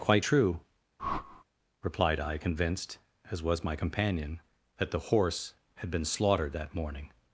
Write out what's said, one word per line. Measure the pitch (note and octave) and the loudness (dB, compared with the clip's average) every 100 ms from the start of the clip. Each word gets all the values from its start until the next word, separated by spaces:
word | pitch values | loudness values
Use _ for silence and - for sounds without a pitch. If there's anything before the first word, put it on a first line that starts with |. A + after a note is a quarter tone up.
"Quite | - G#2 | 6 4
true," | - D3 G2+ E2 _ _ _ _ - - - - _ _ _ _ | 6 4 4 0 _ _ _ _ -4 -4 -6 -20 _ _ _ _
replied | F2+ - E2+ D2+ | -6 2 2 2
I, | D2 | -2
convinced, | D#2 F#2 D#2+ E2+ F#2 - - _ _ - | -4 -2 0 0 0 -6 -14 _ _ -8
as | F2+ | -4
was | E2 E2 | 0 0
my | E2 | -2
companion, | D#2 E2+ F2+ G#2 F2 D2 E2 _ _ _ - | -2 -2 0 0 -2 -4 -8 _ _ _ -6
that | F#2+ | -4
the | E2+ - | -2 2
horse | A2+ F2+ - - _ _ | 4 4 0 -10 _ _
had | - F2+ | -12 -6
been | E2 | -4
slaughtered | D#2 - G#2 F#2 D2 | -4 0 4 4 2
that | D2+ D#2 | -4 -6
morning. | E2+ D#2 C#2+ D2 _ _ | -4 -4 -6 -12 _ _